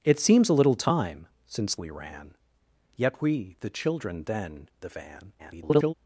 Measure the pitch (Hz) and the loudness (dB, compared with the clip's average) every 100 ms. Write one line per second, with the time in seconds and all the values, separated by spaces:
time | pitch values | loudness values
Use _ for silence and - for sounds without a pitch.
0 | - 147 - 240 226 147 139 120 - 170 | 2 2 6 6 6 6 4 4 2 0
1 | 92 73 82 _ _ - 101 - 82 73 | -2 -8 -20 _ _ -6 -4 -4 -8 -12
2 | 76 73 76 _ _ _ _ _ _ - | -14 -16 -20 _ _ _ _ _ _ -4
3 | 127 - 151 151 92 85 110 - - 165 | -4 -2 -4 -2 -6 _ -10 -4 -4 -4
4 | 101 85 78 110 87 76 - _ 90 - | -6 -8 -6 -6 -8 -12 -20 _ -16 -14
5 | 73 73 98 _ 76 82 80 147 151 165 | -16 -20 -20 _ -20 -16 0 2 2 -4